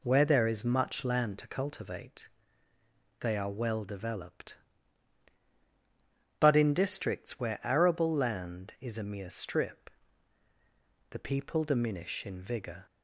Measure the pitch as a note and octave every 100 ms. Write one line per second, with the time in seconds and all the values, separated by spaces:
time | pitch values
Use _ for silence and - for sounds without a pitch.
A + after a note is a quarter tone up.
0 | B2 C3+ D3 C3+ A2+ G#2+ A#2+ B2+ - -
1 | B2 B2 A#2 G2 - - C#3+ - G2 F#2
2 | G2 - - _ _ _ _ _ _ _
3 | _ _ A#2 G#2+ G2+ G2+ A#2 A2 G2 G2
4 | A2+ G#2+ F2 _ - - _ _ _ _
5 | _ _ _ _ _ _ _ _ _ _
6 | _ _ _ _ D3+ D3+ D3 D3 F#3+ -
7 | B2 G2+ - - A#2 G#2+ A#2 C#3 F3 E3
8 | E3 D#3 B2 G2+ F2+ F2+ F#2+ - B2+ G#2+
9 | G2+ G2+ F2+ - - D#3+ G#2 - - _
10 | _ _ _ _ _ _ _ _ _ _
11 | _ - - C3+ - D#3 D3 B2+ A#2 F#2
12 | E2+ - G2+ F#2 F#2 A#2 - F2+ - _